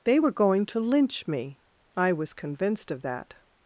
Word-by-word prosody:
They 250 Hz, +5 st, +5 dB
were 310 Hz, -2 st, +5 dB
going 200 Hz, -3 st, +3 dB
to 225 Hz, -, -3 dB
lynch 260 Hz, +1 st, +2 dB
me, 140 Hz, -3 st, -5 dB, 0.4 s
I 180 Hz, 0 st, +4 dB
was 155 Hz, -3 st, -5 dB
convinced 190 Hz, +9 st, -4 dB
of 140 Hz, -5 st, -7 dB
that. 125 Hz, -2 st, -8 dB
190 Hz, 180 wpm, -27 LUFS, 150-230 Hz, 0.4 s, They